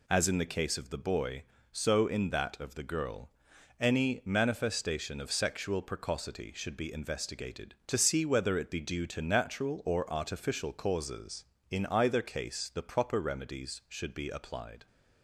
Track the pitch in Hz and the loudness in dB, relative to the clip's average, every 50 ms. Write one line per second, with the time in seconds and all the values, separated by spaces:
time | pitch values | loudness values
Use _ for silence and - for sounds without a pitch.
0 | _ _ 95 92 85 95 92 90 85 82 - 85 80 73 - - 69 - 78 69 | _ _ 4 6 6 6 4 2 2 0 0 0 0 0 0 -4 -4 -6 -8 -4
1 | - 95 92 80 67 62 65 65 - _ _ _ _ _ - - - 113 107 107 | 0 0 2 2 2 0 -4 -8 -12 _ _ _ _ _ -8 0 4 6 6 6
2 | 110 - 95 104 101 85 78 73 69 - - - 76 69 - 82 71 62 85 80 | 6 4 4 2 2 2 2 0 0 -2 -4 -8 -10 -8 -8 -10 -6 -4 -2 -2
3 | 71 62 53 50 60 - _ _ _ _ - - - - - _ 120 123 123 131 | -2 -2 -4 -10 -12 -16 _ _ _ _ -20 -20 -20 -20 -6 _ 4 4 4 6
4 | 131 131 120 - _ 95 95 104 113 123 117 - 120 113 - - - 90 80 73 | 4 2 0 -2 _ 2 4 4 4 4 2 0 0 0 0 0 0 -2 -2 -2
5 | - - 76 71 69 - - - 107 - - - - - 101 95 - - 95 - | -4 -6 -6 -6 -4 -2 0 0 0 0 -2 -4 -2 0 0 -2 0 -4 -8 -6
6 | - - 82 - - 78 - - 57 53 - - - - 69 65 80 80 - 78 | -2 -2 -2 -2 -4 -10 -8 -10 -12 -10 -10 -8 -8 -8 -6 -6 -6 -6 -6 -6
7 | 73 80 78 71 - - 78 - 65 64 62 - - - - _ _ - - 123 | -4 -4 -4 -4 -4 -8 -8 -8 -8 -10 -8 -12 -16 -16 -18 _ _ -2 2 4
8 | - - - 160 160 147 135 117 95 104 95 85 73 - - 85 76 76 90 87 | 4 4 4 4 4 4 4 4 4 4 2 2 0 0 -4 -4 -2 -2 -2 -2
9 | 85 82 - - 78 80 98 120 - - - - 135 139 147 - - - 87 87 | -2 -2 -4 -4 0 4 4 4 4 2 -4 -4 -4 -4 -4 -2 0 0 0 0
10 | 90 - 78 78 78 - 95 - - - 127 - - 73 67 - - 101 92 82 | 0 0 -2 -2 -2 -2 -6 -2 -2 -2 -2 -2 -4 -6 -6 -2 0 2 2 2
11 | 73 67 62 53 53 - - - - _ _ _ _ _ 92 95 98 - - 110 | 0 -4 -8 -8 -10 -12 -12 -12 -14 _ _ _ _ _ -2 -2 0 2 4 4
12 | 123 127 117 120 - - - 67 60 62 - - - - _ 85 - - - 120 | 4 6 4 2 -2 -2 -4 -4 -4 -4 -6 -8 -8 -6 _ -8 -8 0 0 0
13 | 123 - - 107 78 73 69 67 67 64 69 67 65 65 - - _ _ - - | 0 2 0 0 0 0 -2 -2 -6 -8 -8 -8 -8 -8 -10 -14 _ _ -8 -6
14 | 87 73 62 71 73 71 - - - - - 62 58 55 55 58 - _ _ _ | -6 -6 -4 -6 -6 -6 -6 -8 -8 -8 -8 -8 -8 -10 -14 -18 -20 _ _ _
15 | _ _ _ _ | _ _ _ _